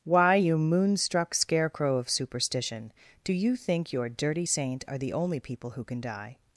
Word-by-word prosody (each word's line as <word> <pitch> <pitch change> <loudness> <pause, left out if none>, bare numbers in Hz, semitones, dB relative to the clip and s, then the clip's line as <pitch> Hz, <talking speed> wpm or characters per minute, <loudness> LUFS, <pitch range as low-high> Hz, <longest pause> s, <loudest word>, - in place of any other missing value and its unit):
"Why, 180 +1 +6
you 170 -5 +4
moonstruck 175 +1 +2
scarecrow 155 -4 +2
of 125 0 -5
superstition, 120 -4 -2 0.3
do 190 - -1
you 225 +7 +1
think 170 -9 -3
your 120 -3 -3
dirty 150 +8 -2
saint 130 -6 -1
are 135 - -6
the 135 -1 -5
only 165 -2 -2
people 120 -1 -10
who 120 0 -10
can 125 +1 -8
die? 120 0 -9
150 Hz, 175 wpm, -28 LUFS, 125-175 Hz, 0.3 s, Why